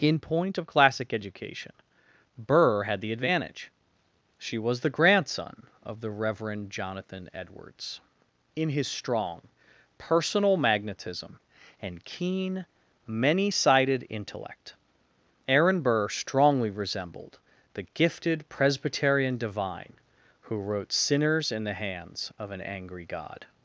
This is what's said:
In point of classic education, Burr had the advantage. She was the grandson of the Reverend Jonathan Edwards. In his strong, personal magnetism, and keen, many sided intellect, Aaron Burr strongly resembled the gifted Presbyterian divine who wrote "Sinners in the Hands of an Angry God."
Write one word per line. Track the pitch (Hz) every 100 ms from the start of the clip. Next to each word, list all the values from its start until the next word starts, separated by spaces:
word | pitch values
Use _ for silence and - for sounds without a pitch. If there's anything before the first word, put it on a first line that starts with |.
In | 151 156
point | - 160 185 185
of | 160
classic | 151 139 - 127
education, | 113 101 - 107 - - _ _ _ _ _ _ -
Burr | 110 151 147 104
had | 104 101
the | 107
advantage. | 113 131 180 87 - - _ _ _ _ _ _ _
She | - 113
was | 110 123
the | 151
grandson | 135 170 202 151 - 82 - - _
of | - 110
the | 113
Reverend | 104 110 104 110 104 101
Jonathan | 104 95 95 - 95 87
Edwards. | - 87 90 - _ - - _ _ _ _ _
In | - 160
his | 143 131
strong, | - - 117 92 85 - _ _ _ _ _
personal | - 165 160 208 202 185
magnetism, | 123 107 104 95 - 90 - 92 _ _ - _
and | 95 87
keen, | - - 180 190 185 185 180 _ _ _ -
many | 110 131 180 202
sided | - 147 135 131 131 -
intellect, | 110 101 - - - - - _ _ _ _ _ _ -
Aaron | 135 170 190
Burr | 127 113 104
strongly | - - 135 147 139 110
resembled | 98 98 101 90 98 - - _ _ _
the | - 95
gifted | - 165 - 170 156 -
Presbyterian | - 139 139 147 - 143 139 131 120
divine | 113 101 95 87 - - _ _ _ _ -
who | 110
wrote | 98 104 92
"Sinners | - - 143 151 156 147
in | 110
the | 107
Hands | 104 104 90 85 - - -
of | 104
an | 95
Angry | 92 98 90 90 82
God." | 87 78 - - _